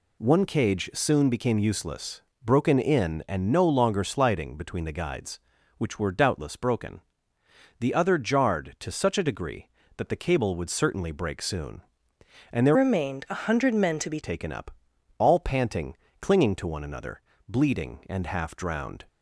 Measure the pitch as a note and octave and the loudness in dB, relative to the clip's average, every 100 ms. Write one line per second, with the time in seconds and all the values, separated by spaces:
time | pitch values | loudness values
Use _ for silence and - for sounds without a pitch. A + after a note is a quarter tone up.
0 | _ _ A2 E3+ F#3+ D#3 A2+ F#2 - - | _ _ 2 4 4 2 2 2 -4 -4
1 | - D3+ C#3 A#2 B2 G#2+ G#2+ G2 E2+ C2 | 2 4 4 2 0 2 2 0 -6 -8
2 | - - _ _ A2+ C3+ D#3+ C3+ - D3 | -10 -14 _ _ 2 2 4 2 4 2
3 | E2+ D#2+ - F#2+ F#2+ E3 F3+ C3+ A#2+ G2+ | 2 -2 -4 -2 0 2 2 4 2 2
4 | F#2+ - B2+ F#2 C#2 D2 E2+ F2+ D#2+ D#2 | -2 0 2 0 -4 -10 -8 -6 -6 -6
5 | D#2 B1+ - - _ _ _ _ A2+ - | -6 -8 -12 -16 _ _ _ _ -6 -2
6 | G#2 F#2 C#3 - D2 - B2 A#2 - B1+ | -2 2 2 2 -8 -4 -2 -2 -6 -14
7 | _ _ _ _ _ _ - _ A#2+ - | _ _ _ _ _ _ -20 _ 0 0
8 | F3 F3 G2+ C#3 B2 D#2+ C#2 - - - | 2 0 2 2 2 0 -6 -12 -10 0
9 | G3 G3+ D#3+ G2 E2 G1+ - _ _ - | 0 2 -2 -4 -8 -8 -16 _ _ -12
10 | - G#2 - F3 G#2 F2 F2 - D3+ F#2+ | -6 -4 0 2 2 0 -4 -2 -2 -2
11 | E2+ D2+ E2+ C#2 - F#2 C2+ G#1+ _ _ | -6 -6 -6 -6 -6 -6 -8 -12 _ _
12 | _ _ _ - - A#2+ C3 B3+ C4+ G3+ | _ _ _ -20 -6 2 6 6 4 2
13 | C#3 C3+ - F#3+ - A#3 C4 A3 F#3 D#3 | -2 -8 -10 -6 0 2 2 2 2 0
14 | E3 D3+ - E2+ D#2+ A#1+ - - _ _ | -4 -6 -6 -6 -6 -8 -10 -18 _ _
15 | _ _ A#2 F3 - C3 A#2+ F#2 C#2 - | _ _ 4 4 2 0 0 -2 -6 -12
16 | _ _ - G3 A#2+ F#2 F2+ D2+ D2 C2 | _ _ 2 4 4 2 -4 -6 -6 -10
17 | - - _ _ - A2 D3 F#2 C2+ A#1 | -10 -14 _ _ -4 0 2 0 -6 -12
18 | - F#2+ E2+ F#2 D#2+ - F2 D#2 C2 G1+ | -8 -6 -4 -4 -6 -6 -6 -4 -6 -12
19 | - _ | -18 _